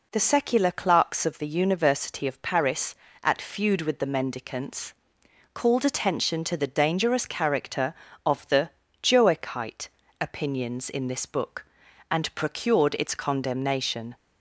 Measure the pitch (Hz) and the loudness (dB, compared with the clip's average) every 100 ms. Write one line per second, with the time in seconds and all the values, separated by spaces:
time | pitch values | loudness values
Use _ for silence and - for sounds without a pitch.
0 | _ 220 - 285 - 233 180 - 185 170 | _ -2 2 2 2 2 2 0 4 4
1 | - - 165 - 151 160 190 180 156 139 | 4 -2 -4 -4 -4 0 0 4 2 2
2 | - - 139 - - 180 139 156 - - | -4 -6 -6 -6 -2 2 2 0 -6 -10
3 | - - - - - - 208 190 156 143 | -20 -4 -2 -2 -4 -2 0 2 0 -2
4 | 139 135 131 123 - 127 139 - - _ | -2 0 -2 -6 -8 -8 -8 -10 -14 _
5 | _ _ _ _ _ - 240 247 269 - | _ _ _ _ _ 0 2 4 2 0
6 | 202 156 - 160 165 170 135 156 151 180 | -2 0 -2 -2 -2 -2 -2 2 2 2
7 | 233 247 - - 156 139 - - 135 - | 0 0 -4 -2 0 0 -4 -4 -4 -6
8 | - - - 143 - 139 165 _ _ _ | -20 -6 -2 -2 2 0 0 _ _ _
9 | - 247 220 160 - 131 113 - - _ | 4 6 6 4 -4 -8 -8 -10 -16 _
10 | _ _ 156 - 147 131 120 123 - 139 | _ _ -10 -4 -4 -2 -4 -6 -6 -6
11 | 127 127 - 139 - - - _ - - | -6 -6 -6 -6 -6 -10 -16 _ -20 -20
12 | - 160 160 - 156 - 233 202 147 - | -4 -2 -2 -4 -6 -4 2 4 4 0
13 | - - - 139 131 127 135 135 - 120 | -4 -4 -2 -2 -2 -2 -2 -2 -4 -6
14 | 113 - _ _ | -10 -14 _ _